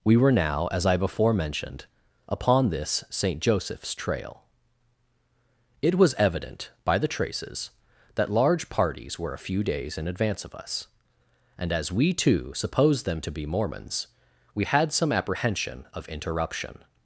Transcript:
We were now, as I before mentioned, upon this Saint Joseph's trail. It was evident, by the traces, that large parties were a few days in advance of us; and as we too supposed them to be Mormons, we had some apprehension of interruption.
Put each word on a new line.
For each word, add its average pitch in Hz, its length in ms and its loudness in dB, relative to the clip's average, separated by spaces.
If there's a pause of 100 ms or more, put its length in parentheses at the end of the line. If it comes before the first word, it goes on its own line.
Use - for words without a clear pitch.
We 110 140 8
were 131 140 6
now, 80 400 2
as 87 140 -2
I 92 120 6
before 107 360 2
mentioned, 76 520 -4 (420)
upon 127 420 2
this 76 420 -2
Saint 85 280 -2
Joseph's - 540 0
trail. - 500 -6 (1400)
It 175 140 2
was 180 200 6
evident, 82 560 0 (120)
by 85 140 2
the 120 100 0
traces, - 640 -6 (460)
that - 160 0
large 139 380 2
parties 78 500 -2
were 80 140 -4
a - 140 -12
few 95 160 0
days 73 340 -2
in 80 100 -4
advance 98 360 -2
of - 120 -14
us; - 320 -8 (680)
and 87 160 -4
as 78 200 -2
we 113 220 2
too 69 420 2
supposed - 500 2
them 80 160 -2
to 80 100 -6
be 76 140 -6
Mormons, 82 640 -4 (480)
we 101 100 0
had 147 260 2
some 156 200 0
apprehension 95 840 -2
of - 160 -10
interruption. 80 720 -4 (220)